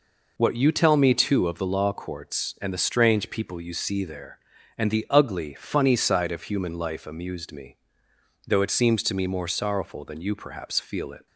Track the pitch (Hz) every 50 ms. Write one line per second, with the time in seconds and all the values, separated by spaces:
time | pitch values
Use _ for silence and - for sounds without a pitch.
0 | _ _ _ _ _ _ _ - 113 107 - 117 131 151 151 - 175 160 151 147
1 | 139 131 120 - - - 143 123 92 85 85 - 95 92 95 98 101 101 98 -
2 | - - 73 73 - _ - - - - - _ 104 98 92 - - - - 123
3 | 117 113 110 104 - - - - 107 - 90 85 85 87 85 - - - 101 98
4 | 95 80 76 71 69 69 - _ _ _ _ - - _ _ - 113 107 98 110
5 | - _ - 147 147 117 101 90 80 73 69 - - - - 147 139 135 123 113
6 | - - 101 90 87 82 85 85 - - 104 98 92 87 82 85 85 80 80 78
7 | - 78 78 82 90 90 90 85 80 - 73 71 67 67 - _ _ _ _ _
8 | _ _ _ _ _ _ _ _ _ - 107 98 98 - - - 123 117 113 107
9 | - - 98 95 95 90 95 92 90 87 - - 107 104 104 98 92 - - 76
10 | 73 - 76 78 87 101 104 - - - 67 - - - - - - - - 92
11 | 78 69 69 - _ _ _